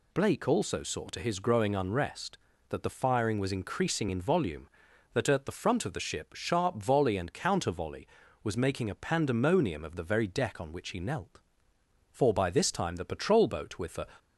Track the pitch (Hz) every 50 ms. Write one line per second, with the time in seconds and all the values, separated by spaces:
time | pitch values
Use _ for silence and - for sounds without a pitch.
0 | _ _ _ - 196 214 147 - - - 160 208 190 - - 76 73 - - -
1 | 76 - - 92 87 120 101 92 101 120 117 117 110 101 101 98 92 92 104 135
2 | 143 - - - - - - _ _ _ _ _ _ _ - 92 - 104 - -
3 | - 131 127 120 113 113 110 104 98 95 98 95 92 - - - 190 175 - -
4 | 113 95 92 92 90 123 156 180 139 90 73 65 - _ _ _ - _ _ _
5 | _ _ _ 120 110 - 143 131 - - - - - 196 247 226 - 101 85 -
6 | - - - 82 - _ - - - - 175 175 180 180 - 110 95 127 135 143
7 | 147 127 101 95 85 85 - - - 175 202 180 - 110 87 82 82 78 71 65
8 | - _ - - - - _ _ _ 110 98 117 127 135 135 - 123 104 90 _
9 | - - 160 165 156 135 123 113 123 156 185 190 147 95 78 73 78 78 82 90
10 | 85 87 107 113 117 95 - - 127 110 - - 90 78 78 90 - - - 92
11 | 85 110 156 131 - _ _ - _ _ _ _ _ _ _ _ _ _ _ _
12 | _ _ _ - 113 117 104 104 95 87 92 135 - - - - 95 85 87 85
13 | 87 - - - - - 208 226 202 120 95 78 73 - - - 90 80 - -
14 | 80 - - - _ _ _